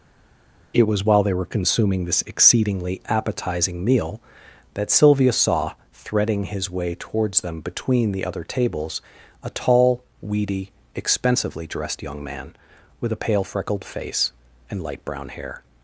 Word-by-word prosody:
It 115 -2 +5
was 100 -2 -1
while 105 -1 +5
they 100 -1 0
were 90 0 -2
consuming 95 0 +1
this 85 -1 +2
exceedingly 95 -5 +5
appetizing 90 -4 -2
meal 120 -10 +1 0.5
that 105 +1 -2
Sylvia 140 -4 +7
saw, - - +2 0.2
threading 105 - -2
his 100 -1 -4
way 90 -1 -4
towards 110 +1 +1
them 85 -5 -8
between 120 +4 -1
the 95 -1 -4
other 90 -2 -6
tables, 100 - -3 0.4
a - - -7
tall, 125 0 +3 0.2
weedy, 100 -2 -4 0.2
expensively 125 -9 0
dressed - - -6
young 70 +1 -9
man, 70 -1 -10 0.4
with 115 -2 -2
a 110 - -7
pale 100 -4 +1
freckled 100 +1 -5
face - - -2 0.4
and 95 -4 -6
light 70 -3 -9
brown - - -8
hair. - - -11
100 Hz, 145 wpm, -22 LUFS, 90-110 Hz, 0.5 s, Sylvia